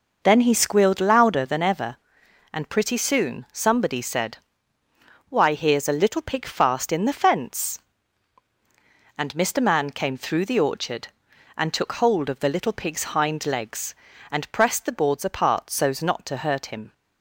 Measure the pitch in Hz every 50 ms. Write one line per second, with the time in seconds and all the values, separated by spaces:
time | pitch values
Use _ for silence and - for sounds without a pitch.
0 | _ _ _ _ _ 190 208 240 240 240 226 - - - - 208 196 190 190 -
1 | 190 196 220 240 233 226 170 139 131 131 147 156 165 190 196 - 117 117 123 _
2 | _ _ _ _ _ _ _ _ _ _ - 156 147 _ - 214 208 - 240 226
3 | - - 285 262 185 127 117 110 - _ _ - - 220 233 247 208 - 135 123
4 | 117 - - 127 113 110 - - _ _ _ _ _ _ _ _ _ _ _ _
5 | _ _ - _ _ _ 269 233 180 151 151 147 165 151 143 143 - - 147 147
6 | 180 220 - 320 - - - 262 - - - - 156 131 127 131 - - 165 160
7 | 196 254 285 - - 381 285 165 123 - - - - - - - _ _ _ _
8 | _ _ _ _ _ _ _ _ _ _ _ _ _ _ _ _ _ _ _ _
9 | _ _ _ - 147 143 - 156 185 - - 277 254 208 170 156 143 143 - -
10 | 160 139 131 127 - - 160 160 190 196 254 220 156 135 - - - - 120 -
11 | - - _ _ _ _ _ _ _ _ - - 160 160 - - 180 - - -
12 | 240 233 220 170 143 139 131 _ - 143 143 180 - 220 214 - - 170 156 -
13 | - - - 156 151 151 156 151 - 147 135 123 110 110 - - - - - _
14 | - - - - - - 143 151 - _ - - 220 240 - - _ - 240 -
15 | 156 143 143 - - - - - - 220 117 - _ - - - 151 139 135 -
16 | 160 175 - - _ - 143 123 - 151 139 135 - - 120 110 107 101 _ _
17 | _ _ _ _